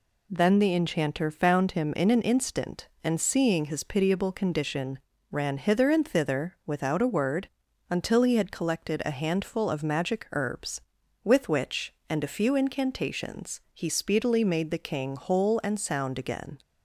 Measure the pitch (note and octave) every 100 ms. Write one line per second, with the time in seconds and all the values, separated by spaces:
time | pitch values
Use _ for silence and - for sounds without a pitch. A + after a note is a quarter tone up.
0 | _ _ _ F3+ F3 G3+ G#3 F3 E3+ -
1 | D3+ - D#3 D3+ F3+ F3+ F#3 F3+ D3+ -
2 | F3+ A#3+ - B3+ - - - - - _
3 | D#3 E3 - C4 C4 F3 D3 D#3 - G3+
4 | F#3+ F#3 F#3+ F#3 F#3 D#3+ D3 C#3+ C3 C3+
5 | _ _ _ D3 C#3+ C#3 G#3 G#3 C4+ D#4+
6 | C#4+ E3+ D3 C3+ E3+ _ - D3 C3+ E3
7 | B3 F#3+ C3+ D#3 - _ _ _ _ F3+
8 | - A#3 B3 A#3 F#3 - E3 E3 - D#3
9 | - C3+ D#3 F#3 - A3+ G#3 D3 D#3 D3+
10 | F3 A3+ - D3 B2+ - - - _ _
11 | _ _ - C4+ - D3 C3 - - _
12 | _ D#3 C#3+ - A3 C#4 C4+ C4+ C4 -
13 | C#3+ - - - - - _ - E3 -
14 | - G#3 B3 A3+ G#3+ E3 D#3+ E3 - D3
15 | C3+ C3+ - F#3 G3+ A3+ G3+ G#3 - C#3+
16 | C3+ C3 C3 - - C#3+ _ _